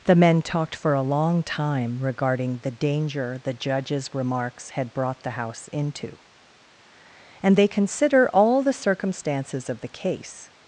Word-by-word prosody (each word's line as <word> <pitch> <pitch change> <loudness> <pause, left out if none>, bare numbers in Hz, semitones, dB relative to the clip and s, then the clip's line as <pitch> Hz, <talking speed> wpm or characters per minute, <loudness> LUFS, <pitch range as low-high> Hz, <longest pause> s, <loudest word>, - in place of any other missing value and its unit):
The 185 - +7
men 170 -1 +7
talked 160 0 -3
for 155 -2 +1
a 135 -1 +1
long 155 +5 +1
time 135 -7 -2
regarding 130 -1 -1
the 135 - -3
danger 140 -1 -2
the 135 - -3
judge's 135 +2 -3
remarks 125 -2 -4
had 130 -5 -5
brought 130 -1 -4
the 130 - -5
house 115 -1 -8
into; 145 -1 -6 1.2
and 195 0 +6
they 205 0 +8
consider 255 +7 +4
all 230 +8 +5
the 275 0 +2
circumstances 155 - -3
of 125 -3 -5
the - - -9
case. - - -7
140 Hz, 150 wpm, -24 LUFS, 130-170 Hz, 1.2 s, they